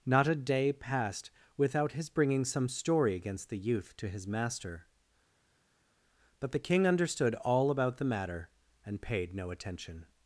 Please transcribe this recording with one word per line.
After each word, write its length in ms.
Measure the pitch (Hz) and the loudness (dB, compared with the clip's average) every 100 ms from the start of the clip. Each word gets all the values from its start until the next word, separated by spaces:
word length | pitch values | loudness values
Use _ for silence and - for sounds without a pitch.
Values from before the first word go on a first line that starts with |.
Not 220 | - 131 143 | 4 4 4
a 80 | |
day 380 | 156 131 131 139 | 0 0 2 2
passed 560 | 135 123 135 107 - - _ _ - | 0 -2 -2 -2 -6 -14 _ _ 0
without 340 | 143 151 147 | 2 2 0
his 180 | 143 156 | -2 -4
bringing 340 | - 139 135 | 2 4 2
some 240 | 131 143 127 | 0 0 -2
story 460 | - - 165 123 | -2 2 4 4
against 360 | 92 101 95 - | 2 -4 -6 -6
the 80 | 104 | -4
youth 380 | 104 113 - - | 0 -2 -2 -10
to 120 | 104 | -8
his 180 | 98 95 | -6 -4
master, 600 | 110 117 - 95 85 - _ _ _ _ _ _ _ _ _ _ _ _ _ _ _ | -2 -2 -4 -10 -12 -16 _ _ _ _ _ _ _ _ _ _ _ _ _ _ _
but 100 | 135 | -4
the 80 | 143 | -4
king 300 | - 180 190 | 2 4 6
understood 480 | 175 170 - 127 113 | 4 2 2 0 2
all 340 | 123 127 135 | 2 4 4
about 280 | 135 127 127 | 2 0 0
the 60 | |
matter 460 | 135 104 92 87 82 _ _ _ | -2 0 -2 -6 -10 _ _ _
and 160 | 104 101 | -10 -8
paid 320 | - 107 87 | -4 -4 -4
no 200 | 95 90 | -6 -8
attention. 540 | 90 101 90 - 82 82 _ | -8 -10 -10 -12 -16 -18 _